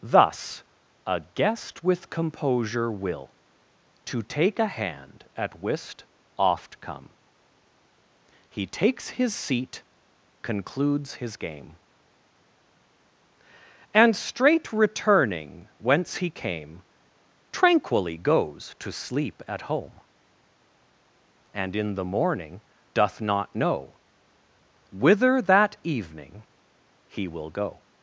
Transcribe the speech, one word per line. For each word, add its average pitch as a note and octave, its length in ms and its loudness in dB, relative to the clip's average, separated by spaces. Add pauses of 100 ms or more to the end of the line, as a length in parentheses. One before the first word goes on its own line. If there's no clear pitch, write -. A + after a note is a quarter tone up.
Thus - 600 4 (420)
a F2+ 160 -2 (140)
guest G#3 480 -4
with F3+ 260 0
composure A#2+ 840 -2
will F2+ 440 -4 (720)
To A#2 180 -4
take E3+ 360 -2
a A3+ 80 2
hand D2+ 580 -8 (120)
at G2+ 220 -6
whist A2 460 -6 (320)
oft F2+ 420 0
come: C#2 360 -14 (1300)
He G2 160 -6
takes - 540 -2
his B3 160 0
seat, - 480 -4 (580)
concludes C#3 760 -2
his A#2 200 -8
game. D#2 440 -12 (2250)
And A3 220 8
straight - 560 2
returning A#2+ 960 2 (120)
whence C#3 380 2
he F3 140 -2
came, E2 520 -8 (680)
Tranquilly A2 680 2
goes F2 640 -2
to F#2+ 140 -8
sleep B2 560 -6
at G2+ 140 -8
home, A#2+ 360 -6 (1500)
And F#2+ 220 -4
in G#2 200 -2
the F#2 100 -2
morning F#2+ 560 -4 (320)
doth G#2+ 280 2
not G2+ 320 0
know A2 440 -2 (960)
Whither G3+ 480 4
that G3 420 6
evening E2+ 640 -6 (600)
he G2 220 -4
will D#2+ 240 -8
go. G2 300 -6 (220)